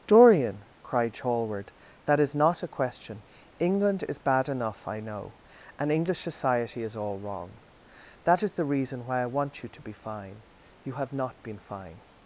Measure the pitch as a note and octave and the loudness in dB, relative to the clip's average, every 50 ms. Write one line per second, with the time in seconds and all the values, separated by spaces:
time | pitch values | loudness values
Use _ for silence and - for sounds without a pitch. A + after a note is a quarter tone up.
0 | _ - G#3 A3+ B3 A#3+ G#3 D#3 B2+ G#2+ G2+ G#2 G#2 - - - - - - B2 | _ 8 10 10 12 12 10 8 4 0 -2 -6 -14 -20 -20 -20 -10 -2 0 2
1 | A#2 A#2 - - - B2+ A#2+ A#2 A#2 G#2+ G#2+ G2 G2+ - - - - - - - | 2 0 -2 -4 -2 0 0 0 -2 -2 -4 -6 -8 -10 -18 -20 -20 -20 -20 -8
2 | - - D3 C#3+ D3+ C#3 - D3 D3+ E3 F3 - - - - - C3+ B2 - - | 0 2 4 4 4 2 2 4 4 4 2 0 -8 -8 -2 -2 -2 -2 -2 -10
3 | - - G#2+ A2 - - - - - - - - E3+ F3+ G3 G3+ G3+ G3+ G3 F#3 | -12 -12 -14 -14 -16 -20 -20 -20 -20 -20 -6 -2 0 0 2 2 0 0 0 -2
4 | - - D3 - - C#3 C3 C3 C3 C#3 C#3 B2+ A#2+ A2 G#2 - - G2 G#2 A2 | -4 -6 -6 -4 0 2 2 2 2 0 -2 -2 -4 -4 -6 -6 -8 -8 -8 -6
5 | G#2+ A2 G#2+ G2+ G#2 G2+ - - - - - - - - - - C#3+ D3+ D3+ D#3+ | -8 -8 -8 -8 -10 -12 -16 -18 -20 -20 -20 -20 -20 -20 -8 -6 -2 0 0 0
6 | E3+ F3 F3 - - E3+ D3 - - C3+ B2 A#2+ A#2 A2+ - B2 A2+ A2 A2 A2 | 0 0 -2 -2 -4 -4 -4 0 0 2 2 2 0 -4 -6 -8 -8 -6 -6 -6
7 | G#2 G#2 G2+ G2 G2+ G#2 G2+ F2+ F2 F#2 G#2+ - - - - - - - - - | -6 -6 -6 -6 -8 -8 -8 -8 -10 -12 -16 -20 -20 -20 -20 -20 -20 -20 -20 -20
8 | - - - - - - F3 F3+ G#3+ G3 - - D#3+ C#3 C#3+ C#3 C3+ B2 C3+ B2 | -20 -20 -20 -4 2 2 2 2 0 -4 -2 -4 -2 -2 0 -2 -2 -4 -6 -10
9 | A#2+ A#2+ B2+ B2+ B2 B2 B2 C#3+ C#3+ C#3 - - - A#2 - - - A2 G#2 - | -6 -4 -2 -2 -2 -2 -2 -4 -4 -4 -6 -12 -14 -12 -14 -14 -14 -14 -14 -12
10 | - A2 G#2+ G#2+ G2 F#2+ G2 A2 G#2+ - - - - - - - - C3+ B2 C#3+ | -10 -10 -10 -10 -12 -14 -16 -18 -20 -20 -20 -20 -20 -20 -20 -14 -12 -10 -6 -6
11 | C#3 B2 C#3 C3+ C3 B2 - - - A2+ G#2+ G2+ - - G#2 G2 F#2+ E2+ E2 G#2+ | -6 -6 -4 -6 -6 -6 -6 -12 -14 -14 -14 -14 -12 -12 -12 -12 -12 -14 -18 -20
12 | - - - - - | -20 -20 -20 -20 -20